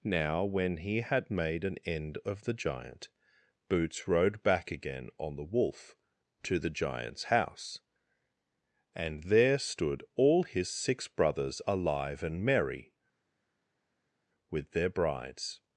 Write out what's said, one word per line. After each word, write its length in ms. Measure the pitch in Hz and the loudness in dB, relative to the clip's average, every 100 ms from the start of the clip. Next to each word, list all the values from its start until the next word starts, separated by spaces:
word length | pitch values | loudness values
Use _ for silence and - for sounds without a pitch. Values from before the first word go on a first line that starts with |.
Now, 400 | 113 87 76 82 | 0 0 2 0
when 340 | 101 98 92 85 | 0 0 0 -2
he 240 | 92 110 | -2 -2
had 280 | 117 135 - | 0 -2 0
made 340 | 98 80 82 | -2 0 0
an 140 | 95 87 | -4 -4
end 320 | - 80 78 73 | -4 -4 -4 -6
of 180 | - 101 | -6 -6
the 100 | - | -4
Giant, 560 | 117 82 64 62 - - _ _ _ _ _ _ | -2 -4 -4 -10 -16 -20 _ _ _ _ _ _
Boots 360 | 90 82 - | 2 2 -2
rode 380 | - 85 95 104 | 2 4 4 4
back 260 | 104 90 - | 2 2 0
again 400 | 71 73 65 62 - | -8 -6 -8 -10 -8
on 200 | 78 71 | -8 -6
the 80 | |
wolf 500 | 76 117 90 - - _ _ _ _ _ | -2 0 0 -2 -20 _ _ _ _ _
to 160 | - 87 | -2 0
the 120 | 82 | 0
Giant's 540 | 76 73 62 58 - | -2 -4 -4 -8 -10
house, 540 | - 117 85 - - - _ _ _ _ _ _ _ _ _ _ _ | 2 2 2 -8 -14 -14 _ _ _ _ _ _ _ _ _ _ _
and 300 | - 80 76 | -6 -4 -4
there 340 | 85 107 127 139 | 4 6 6 4
stood 460 | - - 78 69 - | -2 -2 -2 -2 -4
all 280 | - 139 170 | 4 6 6
his 260 | - 92 90 | 2 -2 -2
six 380 | - - 127 - | -4 -4 -4 -4
brothers 540 | - 80 73 69 - | 2 2 2 -4 -2
alive 560 | - 98 85 71 69 71 | -2 0 2 0 -2 -4
and 220 | 80 85 | -4 -2
merry, 480 | 113 131 69 67 - _ _ _ _ _ _ _ _ _ _ _ _ _ _ _ _ | 2 2 2 -4 -12 _ _ _ _ _ _ _ _ _ _ _ _ _ _ _ _
with 220 | 78 71 | -6 -2
their 180 | 85 90 | 0 0
brides. 720 | 90 82 67 64 65 - - _ | 2 0 0 -8 -10 -10 -10 _